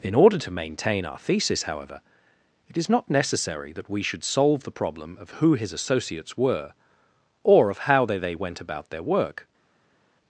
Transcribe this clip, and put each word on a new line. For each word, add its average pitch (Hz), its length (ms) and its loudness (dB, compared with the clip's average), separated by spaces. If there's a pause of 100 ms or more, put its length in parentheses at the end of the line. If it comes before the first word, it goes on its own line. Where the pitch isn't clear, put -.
In 101 140 -4
order 185 240 8
to - 120 -8
maintain 90 540 -4
our 71 140 -10
thesis, - 440 -2
however, 71 380 -10 (680)
it - 100 -8
is 165 120 -4
not 240 200 0
necessary 90 640 -2
that 92 160 -12
we 101 120 -2
should 92 220 -6
solve 143 400 2
the - 80 -10
problem 80 480 -8
of 101 120 -18
who 160 220 4
his 104 200 -2
associates - 640 -4
were, 107 340 0 (720)
or 156 260 8
of 98 100 -6
how 135 260 4
they 107 120 -2
they 87 180 -4
went 87 260 -6
about 78 280 -10
their 80 140 -10
work. 127 440 -4 (800)